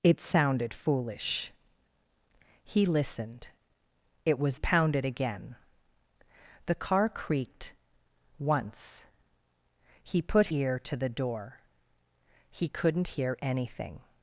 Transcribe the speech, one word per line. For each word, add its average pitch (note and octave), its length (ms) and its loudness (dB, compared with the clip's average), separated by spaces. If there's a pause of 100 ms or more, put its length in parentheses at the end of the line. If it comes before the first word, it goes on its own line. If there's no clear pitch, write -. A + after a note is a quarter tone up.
It E3+ 160 6
sounded C3+ 540 2
foolish. - 760 -2 (1120)
He G3+ 220 2
listened. A#2+ 640 -2 (760)
It C#3+ 140 2
was C#3 200 -2
pounded D3+ 520 2
again. A#2+ 480 -6 (1120)
The E3+ 80 0
car G3+ 340 2
creaked - 640 -4 (680)
once. C#3 680 -2 (960)
He - 180 0
put G#3 280 4
ear C3+ 300 0
to - 180 -6
the B2+ 140 -2
door. A#2 500 -6 (920)
He - 180 -4
couldn't E3 520 0
hear B2+ 220 0
anything. C3 600 -6 (180)